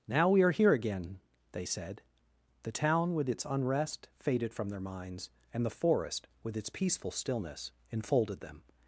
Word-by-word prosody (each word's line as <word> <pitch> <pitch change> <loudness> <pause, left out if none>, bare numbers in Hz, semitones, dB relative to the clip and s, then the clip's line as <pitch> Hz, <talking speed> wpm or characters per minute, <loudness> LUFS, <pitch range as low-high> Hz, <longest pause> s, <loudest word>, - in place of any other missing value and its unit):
"Now 155 +10 +5
we 195 0 +8
are 180 -1 +7
here 210 +1 +7
again!" 95 -6 -3 0.3
they - - -6
said. - - -5 0.6
The 115 - -5
town, 165 +7 +2
with 145 -5 0
its 120 - -2
unrest, 135 +3 -1
faded 120 -5 -1
from 110 -4 -4
their 100 -1 -6
minds, 95 -3 -8 0.2
and 120 - 0
the 110 - -4
forest, 170 -1 +1 0.2
with 115 -1 -6
its 110 -1 -4
peaceful 185 -2 -1
stillness, 95 - -4 0.2
enfolded 110 -3 0
them. - - -14
120 Hz, 170 wpm, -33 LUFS, 100-155 Hz, 0.6 s, we